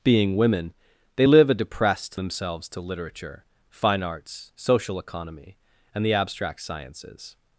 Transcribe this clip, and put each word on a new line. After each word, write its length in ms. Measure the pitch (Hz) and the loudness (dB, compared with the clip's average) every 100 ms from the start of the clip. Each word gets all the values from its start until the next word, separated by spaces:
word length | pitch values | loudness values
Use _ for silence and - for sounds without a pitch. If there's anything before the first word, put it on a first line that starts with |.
Being 320 | 131 113 101 | 4 4 4
women 380 | 95 117 95 82 _ _ _ _ | 2 2 2 -4 _ _ _ _
they 120 | - 135 | 2 6
live 240 | 151 143 | 8 8
a 40 | |
depressed 680 | 110 107 - 107 95 - - | 2 -2 0 0 0 -8 -8
themselves 520 | 95 - 92 82 - | -8 -6 -8 -8 -10
to 100 | 95 | -12
literature, 640 | 90 87 82 - 78 - _ _ _ | -10 -8 -10 -12 -14 -16 _ _ _
fine 320 | - 110 98 | -2 0 0
arts, 500 | 90 80 - - - - | -4 -8 -14 -20 -20 -8
social 420 | - 123 - 92 | 2 2 2 -10
economy, 600 | - 85 82 80 - _ _ _ _ | -8 -12 -12 -16 -20 _ _ _ _
and 120 | 107 110 | -4 0
the 80 | |
abstract 480 | 104 95 - 90 - | 0 -2 -4 -8 -8
sciences. 760 | - 78 65 - - - - _ _ | -12 -12 -12 -18 -20 -20 -20 _ _